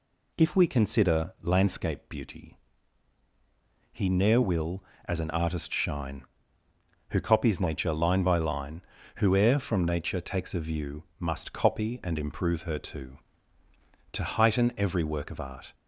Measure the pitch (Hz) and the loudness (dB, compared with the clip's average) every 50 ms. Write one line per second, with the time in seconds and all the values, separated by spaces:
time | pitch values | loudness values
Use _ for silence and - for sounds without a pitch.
0 | _ _ _ _ _ _ _ - 160 - - 190 180 165 - 127 107 - - 117 | _ _ _ _ _ _ _ 2 2 4 6 4 4 4 4 2 2 4 4 4
1 | 98 87 80 80 80 87 - _ - 85 90 92 98 98 - - - 85 76 - | 4 4 4 2 0 -2 -8 _ 0 2 4 4 4 4 2 0 0 -4 -4 -4
2 | _ _ - 71 65 - - - - - - _ _ _ _ _ _ _ _ _ | _ _ -10 -10 -10 -10 -12 -16 -16 -18 -20 _ _ _ _ _ _ _ _ _
3 | _ _ _ _ _ _ _ _ _ _ _ _ _ _ _ _ _ _ _ - | _ _ _ _ _ _ _ _ _ _ _ _ _ _ _ _ _ _ _ -2
4 | 104 92 92 90 95 107 113 123 123 95 87 82 78 82 92 98 _ _ - _ | 0 2 2 4 4 4 4 4 4 2 0 0 0 -2 -6 -8 _ _ -20 _
5 | - - 87 - 82 80 - 85 85 82 82 85 - - - - - 85 73 73 | -6 -4 -4 -2 -2 -2 0 0 0 0 0 -2 -4 -4 -4 -4 -4 -4 -4 -4
6 | 69 67 69 67 - _ _ _ _ _ _ _ _ _ _ _ _ _ _ _ | -6 -8 -10 -12 -14 _ _ _ _ _ _ _ _ _ _ _ _ _ _ _
7 | _ _ - 95 - - 117 - - 120 95 82 92 80 80 - - 87 78 78 | _ _ -2 -2 4 4 2 4 4 0 2 2 0 0 0 -2 -2 -2 0 2
8 | 82 87 92 95 90 92 87 85 80 78 71 71 69 71 80 87 _ _ - - | 2 2 2 2 2 2 2 2 0 -2 -2 -4 -6 -8 -10 -12 _ _ -20 -20
9 | - - _ - 107 95 95 98 104 113 135 143 - - 110 98 87 85 85 85 | -20 -20 _ 0 2 4 4 4 4 4 2 0 -2 -2 0 0 2 0 0 -2
10 | - - - 90 - - - 95 90 - - 87 78 80 80 78 73 71 71 76 | -2 -4 -6 -6 -6 -4 -4 -4 -4 -4 -6 -4 -4 -2 -4 -4 -4 -6 -8 -10
11 | - _ _ _ 87 82 80 - - - - - - 107 - - 107 110 120 120 | -14 _ _ _ -4 -4 -2 -4 -6 -10 -6 2 2 2 2 2 -4 -4 -6 -6
12 | - 90 82 76 76 76 - - 95 85 85 80 - 85 78 76 - - - 73 | -4 -4 -2 -2 -2 -4 -4 -2 0 0 0 -2 -2 -6 -6 -6 -6 -8 -10 -10
13 | 67 64 65 - _ _ _ _ _ _ _ _ _ _ _ _ _ _ _ _ | -10 -10 -14 -18 _ _ _ _ _ _ _ _ _ _ _ _ _ _ _ _
14 | _ _ - - - - - - 110 113 104 127 120 120 - - 101 95 85 90 | _ _ -6 -6 -6 -4 2 2 2 2 4 2 0 0 0 0 -2 0 2 0
15 | 80 78 76 73 71 - 69 - 71 67 65 65 - - _ _ _ | 0 0 -2 -4 -4 -6 -8 -8 -8 -10 -10 -14 -16 -20 _ _ _